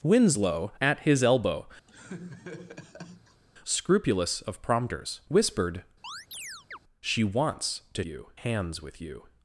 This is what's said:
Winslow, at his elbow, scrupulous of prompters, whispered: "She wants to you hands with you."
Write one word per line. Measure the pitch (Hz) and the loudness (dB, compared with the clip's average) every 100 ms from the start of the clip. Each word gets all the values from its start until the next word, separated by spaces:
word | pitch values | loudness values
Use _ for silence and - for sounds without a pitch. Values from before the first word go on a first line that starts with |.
Winslow, | 151 233 220 107 98 82 101 - | 6 6 6 6 2 0 -6 -2
at | 139 147 | 0 2
his | 156 139 | 2 4
elbow, | 123 127 98 73 - - _ - - 175 175 - 180 170 - - - - 175 - _ _ _ - - | 6 4 2 -2 -8 -20 _ -20 -16 -14 -14 -16 -16 -16 -16 -18 -20 -20 -18 -20 _ _ _ -16 -6
scrupulous | - - 202 139 95 87 - | -4 2 2 4 0 0 -4
of | - - | -8 -8
prompters, | - 120 120 73 - - _ | 0 0 0 -6 -10 -14 _
whispered: | 170 226 - 87 90 - _ - - - 932 - 1077 _ - _ _ | 2 2 0 -2 -4 -14 _ -16 -16 -16 -18 -16 -18 _ -20 _ _
"She | - - | -4 0
wants | 107 107 151 - - - _ | 0 0 -2 -2 -8 -8 _
to | - | -8
you | 82 73 - | -8 -10 -16
hands | - 120 110 85 82 | -10 -4 -4 -4 -8
with | 71 - | -14 -14
you." | 80 60 - _ | -14 -14 -18 _